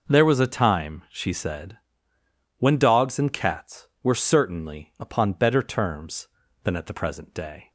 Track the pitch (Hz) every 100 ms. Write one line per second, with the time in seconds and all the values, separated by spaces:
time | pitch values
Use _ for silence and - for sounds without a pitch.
0 | - 143 156 131 127 - 120 90 78 78
1 | _ - - 87 82 76 78 - _ _
2 | _ _ _ _ _ _ 131 147 127 117
3 | 131 - 143 - 92 82 - - _ _
4 | 123 120 - 156 107 87 80 76 - _
5 | - - 107 92 113 131 127 - 95 76
6 | 78 - - _ _ _ - 87 - -
7 | 82 - - - 78 76 -